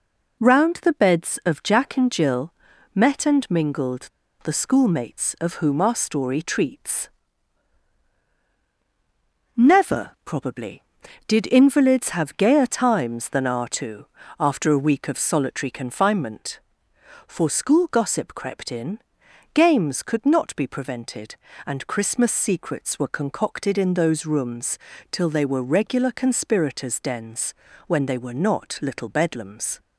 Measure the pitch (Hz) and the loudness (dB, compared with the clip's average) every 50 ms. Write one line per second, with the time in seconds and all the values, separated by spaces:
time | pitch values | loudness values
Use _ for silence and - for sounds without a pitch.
0 | _ _ _ _ _ _ _ _ 220 247 254 277 311 330 349 - - 349 311 _ | _ _ _ _ _ _ _ _ 4 6 6 6 6 2 0 0 0 0 2 _
1 | 208 185 175 170 - - - - _ 180 151 - - - 202 240 277 _ - 269 | 4 4 4 2 0 -6 -10 -4 _ -2 -2 -2 0 2 2 2 2 _ 0 0
2 | 254 247 - - 160 139 127 123 135 170 _ _ _ _ _ _ _ _ _ 190 | 0 0 2 0 0 0 0 -2 -4 -8 _ _ _ _ _ _ _ _ _ 2
3 | 220 285 269 - - 302 294 277 247 - 180 165 156 147 143 - 135 127 127 123 | 2 2 2 0 0 2 2 2 2 2 0 0 0 0 -2 -2 -4 -4 -4 -8
4 | - - _ _ _ _ _ _ _ 160 147 - - - 262 277 269 208 170 139 | -10 -18 _ _ _ _ _ _ _ -6 -4 -4 0 2 2 4 4 4 2 0
5 | 120 123 _ - - - - _ 165 170 - - 170 147 139 147 190 226 233 - | -2 -6 _ -6 -6 -6 -4 _ -6 -6 -4 0 0 0 2 2 0 0 0 -2
6 | - - - 147 135 127 131 - - - - - 170 131 - _ _ - - - | -6 -4 -4 -4 -2 -2 -2 -4 -4 -4 -2 -2 -2 -2 -4 _ _ -8 -8 -8
7 | - - _ _ _ _ _ _ _ _ _ _ _ _ _ _ _ _ _ _ | -8 -10 _ _ _ _ _ _ _ _ _ _ _ _ _ _ _ _ _ _
8 | _ _ _ _ _ _ _ _ _ _ _ _ _ _ _ _ _ _ _ _ | _ _ _ _ _ _ _ _ _ _ _ _ _ _ _ _ _ _ _ _
9 | _ _ _ _ _ _ _ _ _ _ _ 240 240 277 359 392 370 - - 120 | _ _ _ _ _ _ _ _ _ _ _ 6 6 8 8 6 4 2 -2 -4
10 | 101 - _ _ _ - - 139 - 131 - - 117 95 107 - _ _ _ _ | -4 -10 _ _ _ -6 -6 -4 -4 -6 -8 -6 -10 -10 -12 -14 _ _ _ _
11 | - - - - _ - 220 220 190 - - 254 269 277 - 294 269 262 262 254 | -20 -20 -20 -20 _ 0 0 0 2 6 6 8 8 8 6 4 4 4 4 2
12 | - - - 175 156 - - - 190 220 285 302 262 - - - 254 247 226 185 | 0 -4 -4 -4 -4 -4 -2 0 2 4 4 4 2 0 -2 0 0 2 2 2
13 | 127 117 117 117 - - - 139 131 127 127 123 120 117 - - 139 113 107 104 | -2 -4 -6 -8 -8 -4 -4 -2 -2 0 -2 -2 -4 -6 -6 -8 -8 -10 -10 -14
14 | 110 _ _ - - - - _ 156 143 139 - - 156 151 139 139 151 143 135 | -18 _ _ -20 -20 -20 -6 _ -2 -2 0 0 0 2 2 2 2 2 0 0
15 | - - 131 - - - - 151 135 127 _ - - 127 - - 135 123 - - | -2 -8 -6 -4 -4 -2 0 0 -2 -2 _ -6 -8 -8 -6 -6 -8 -8 -2 0
16 | 190 202 214 196 139 113 110 - _ - - - _ _ _ _ _ _ _ _ | 0 2 2 0 -4 -6 -10 -12 _ -14 -14 -14 _ _ _ _ _ _ _ _
17 | _ - - - - _ - - 170 147 - - - - 294 339 359 - - 233 | _ -20 -20 -20 -20 _ -2 -2 0 0 0 -4 2 4 4 4 4 2 0 0
18 | 208 - - - - - - - - 131 - - - - 127 117 117 151 208 - | 0 0 -4 -6 -6 -8 -12 -12 -12 -12 -12 -12 -12 -10 -10 -8 -6 -8 -8 -8
19 | _ _ _ _ _ _ - - _ _ _ 294 330 349 320 233 170 143 131 - | _ _ _ _ _ _ -20 -20 _ _ _ 4 6 6 6 4 2 0 -2 -4
20 | - - - 226 _ 277 311 339 - - - - 143 - - 143 131 - 127 120 | -4 -4 -4 0 _ 2 2 2 2 -2 -6 -6 -6 -6 -6 -10 -8 -8 -8 -8
21 | 113 - - 113 107 - - _ _ - - - - - 139 135 - - - 208 | -10 -12 -12 -14 -14 -14 -18 _ _ -20 -20 -16 -10 -8 -8 -8 -6 -4 -4 -2
22 | 202 - - - 240 233 - - - - 190 165 - - 139 - _ - - - | -2 -2 2 2 2 2 2 -2 -2 -2 -2 -2 -4 -10 -10 -8 _ -10 -4 -4
23 | 147 - - - 147 139 - - 220 - _ - - 202 196 202 190 185 180 180 | -4 -4 -4 -6 -6 -6 -2 -4 -4 -4 _ -4 -4 -2 0 0 0 0 2 2
24 | 165 160 160 151 - 156 151 147 127 123 120 120 - - - - - - - - | 2 2 0 0 -2 -2 -2 -2 -2 -4 -8 -8 -8 -8 -8 -8 -12 -20 -20 -20
25 | - _ - - 180 160 147 156 143 131 135 131 123 127 151 196 214 - - 254 | -16 _ -6 -4 -2 -2 0 0 0 0 -2 -4 -2 0 0 0 0 0 -2 -2
26 | 247 262 - - - 135 120 - - - 226 196 160 139 - - - 127 - - | -2 -2 -2 0 -2 0 0 -2 -2 0 0 0 0 -2 -4 -6 -8 -6 -8 -6
27 | - 139 123 117 113 113 110 - - - - _ _ - - - - - 180 147 | -6 -6 -8 -8 -10 -12 -10 -8 -8 -8 -10 _ _ -20 -20 -20 -4 -2 0 0
28 | 139 131 131 123 123 123 120 131 - 165 165 - - _ - - 147 139 - - | 0 0 -2 -4 -6 -8 -4 -2 0 0 0 -2 -4 _ -10 -6 -6 -6 -6 -6
29 | 123 107 - 147 170 170 - 117 98 98 104 110 - - - - _ _ _ | -10 -4 -2 -2 -2 -2 -4 -10 -12 -12 -12 -10 -10 -10 -10 -12 _ _ _